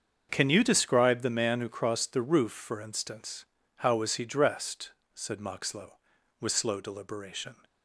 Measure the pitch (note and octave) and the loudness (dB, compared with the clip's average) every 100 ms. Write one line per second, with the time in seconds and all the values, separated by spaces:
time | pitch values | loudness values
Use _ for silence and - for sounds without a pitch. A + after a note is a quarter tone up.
0 | _ _ _ - C3+ F3 A#3+ G3 - B2+ | _ _ _ 2 4 6 6 4 6 6
1 | B2 A#2+ B2 A#2 A#2 A#2+ A#2 - A#2+ A#2 | 6 4 0 0 0 0 -4 -2 -2 0
2 | - C3+ A#2+ E3 G#2+ - - G#2+ A2 A2 | -2 -2 2 2 2 -4 -10 -10 -6 -8
3 | - A2 - - - _ _ _ B2+ A2+ | -8 -12 -12 -14 -16 _ _ _ 0 2
4 | A2 - A#2 C#3 C3+ - - - - _ | 0 -4 -4 2 2 2 -10 -10 -14 _
5 | _ - - G#2 G#2 F#2+ - G#2 F#2+ _ | _ -14 -10 -8 -8 -8 -8 -8 -16 _
6 | _ _ _ _ A2+ - A#2 G2+ G2+ G2+ | _ _ _ _ -2 -2 -2 -4 -8 -12
7 | G2 G#2 G2 - - - _ _ | -10 -12 -10 -12 -12 -16 _ _